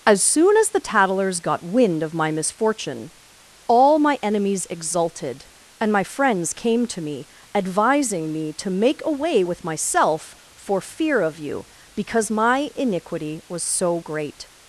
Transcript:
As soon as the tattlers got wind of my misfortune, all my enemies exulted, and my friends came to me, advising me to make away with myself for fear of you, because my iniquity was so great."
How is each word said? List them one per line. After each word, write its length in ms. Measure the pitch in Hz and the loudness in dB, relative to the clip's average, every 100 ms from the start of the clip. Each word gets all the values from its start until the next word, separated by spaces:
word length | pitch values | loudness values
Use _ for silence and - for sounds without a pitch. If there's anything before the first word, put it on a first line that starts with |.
As 180 | - 202 | 4 4
soon 340 | - 294 359 427 | 4 4 6 4
as 140 | 440 | 2
the 80 | - | -2
tattlers 600 | - 208 190 190 190 175 | 0 2 2 2 -2 -2
got 240 | 165 151 | -4 -4
wind 380 | 170 226 226 160 | 0 2 2 2
of 120 | 156 | -2
my 180 | 165 156 | -2 -2
misfortune, 800 | 156 151 - 220 214 - 120 107 - - - - - - | -2 -4 -2 -2 -2 -8 -10 -12 -18 -20 -20 -20 -14 2
all 320 | 240 277 311 | 6 6 6
my 180 | 294 277 | 4 2
enemies 420 | 208 208 196 196 - | 0 0 0 -2 -4
exulted, 760 | 175 160 180 165 - 147 131 - - - - | -8 -4 -2 -2 -4 -10 -10 -16 -20 -20 -4
and 120 | 214 | 0
my 120 | 208 | 0
friends 500 | 185 - 269 190 165 | -2 0 0 2 -2
came 340 | - 233 233 233 | -4 0 0 -2
to 140 | - | -6
me, 260 | 151 139 151 - - | -8 -10 -12 -20 -6
advising 800 | 208 190 185 226 285 254 185 156 | -4 -2 0 2 2 0 -2 -4
me 180 | 156 156 | -4 -6
to 180 | 151 202 | -6 -4
make 300 | 185 233 - | 0 0 0
away 380 | - 277 320 254 | -4 -2 0 2
with 220 | 175 170 | 0 -4
myself 720 | 170 156 - 359 214 156 - - - - | -6 -4 0 2 4 2 -6 -20 -20 -18
for 240 | - 196 | -4 -4
fear 400 | - - 311 262 | -4 -4 0 2
of 180 | 160 160 | 0 -4
you, 280 | 147 95 - - - - | -10 -10 -12 -20 -12 -8
because 360 | 196 226 208 | -2 -2 0
my 400 | 214 226 262 294 - | 0 2 2 -2 -2
iniquity 680 | 262 175 - 170 151 160 - | -2 -2 -4 -8 -6 -10 -10
was 160 | 170 | -8
so 360 | - - 180 170 | -6 -2 0 -2
great." 520 | 165 151 147 - - - | -4 -6 -8 -10 -20 -20